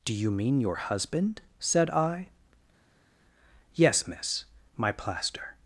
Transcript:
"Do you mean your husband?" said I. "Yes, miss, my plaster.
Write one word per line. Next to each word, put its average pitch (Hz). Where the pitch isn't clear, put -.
"Do 113
you 107
mean 117
your 92
husband?" 160
said 165
I. 170
"Yes, -
miss, -
my 107
plaster. -